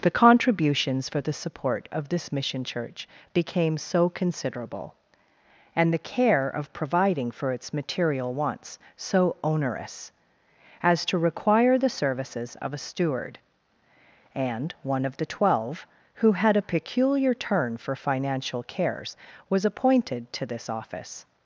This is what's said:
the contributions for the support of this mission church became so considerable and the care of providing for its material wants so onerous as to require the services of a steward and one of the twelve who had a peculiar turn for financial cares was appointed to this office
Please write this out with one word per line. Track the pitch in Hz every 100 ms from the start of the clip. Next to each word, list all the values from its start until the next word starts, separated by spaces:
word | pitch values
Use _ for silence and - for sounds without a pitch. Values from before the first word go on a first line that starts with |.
the | 175
contributions | - 233 240 - 190 151 143 - 131 -
for | 147
the | 156
support | 143 160 - 135 113 -
of | 156 139
this | 175 -
mission | 139 - 131
church | 123 120 117 - - - -
became | 175 165 180 160 156
so | - 175 175
considerable | - 180 - 135 120 117 101 71 _ _ _ _ _ _ _ _
and | - 165
the | 165
care | - - 247 147 135
of | - 143
providing | - 147 175 196 156 120
for | - 135
its | 123 -
material | 147 - - 165 135 123
wants | 127 147 - - - - -
so | - 190 180 -
onerous | 156 156 139 104 - - - _ _ _ _ _ - -
as | 175 175
to | - 180
require | 165 - - 214 247 254
the | 254
services | - 139 127 131 117 120 -
of | 135
a | 143
steward | - - 170 127 - - _ _ _ _ _ _ _ _ _
and | 135 131 113 151 -
one | 135 135
of | 135 131
the |
twelve | 160 - 196 127 113 165 - _ _
who | - 220
had | 180 220 208
a |
peculiar | - 165 - 247 262 277 269
turn | 254 - 196 123 226
for | -
financial | - - 131 135 131 - 123
cares | - - 160 110 - - - - _
was | 190
appointed | 208 - 262 262 - 120 120
to | - 127
this | 117 -
office | 113 110 - - - - _